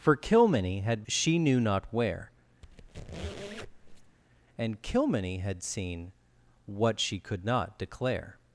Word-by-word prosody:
For 155 - +6
Kilmeny 140 - +4
had 110 +1 -2
she 160 +7 +3
knew 135 -6 +4
not 100 -4 +1
where, 115 -2 -2 2.3
And 110 -2 -4
Kilmeny 115 - 0
had 95 -1 -6
seen 90 -2 -6 0.5
what 110 +2 0
she 110 -3 0
could 100 +1 -8
not 115 -3 -1
declare. 125 -5 -5
110 Hz, 110 wpm, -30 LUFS, 95-125 Hz, 2.3 s, For